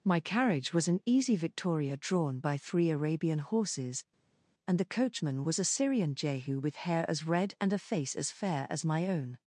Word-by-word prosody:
My 180 Hz, -4 st, +4 dB
carriage 180 Hz, -, +1 dB
was 170 Hz, 0 st, +3 dB
an 175 Hz, +1 st, +3 dB
easy 250 Hz, -1 st, +4 dB
victoria 165 Hz, -5 st, -1 dB
drawn 150 Hz, -3 st, -1 dB
by 145 Hz, +1 st, -1 dB
three 170 Hz, +4 st, +1 dB
Arabian 155 Hz, +1 st, 0 dB
horses, 145 Hz, -, -2 dB, 0.6 s
and 185 Hz, -2 st, +3 dB
the 220 Hz, +7 st, +1 dB
coachman 140 Hz, -, -3 dB
was 160 Hz, 0 st, +1 dB
a 195 Hz, -, +1 dB
Syrian 235 Hz, -, +2 dB
Jehu 135 Hz, -2 st, -2 dB
with 150 Hz, +1 st, -4 dB
hair 165 Hz, -1 st, +1 dB
as 155 Hz, 0 st, -2 dB
red 175 Hz, +4 st, +1 dB
and 200 Hz, 0 st, +2 dB
a 205 Hz, -, +2 dB
face 150 Hz, -6 st, -3 dB
as -, -, -2 dB
fair 175 Hz, -10 st, -2 dB
as 155 Hz, +1 st, -4 dB
my 160 Hz, +3 st, +1 dB
own. 135 Hz, -10 st, -3 dB
165 Hz, 190 wpm, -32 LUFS, 145-190 Hz, 0.6 s, My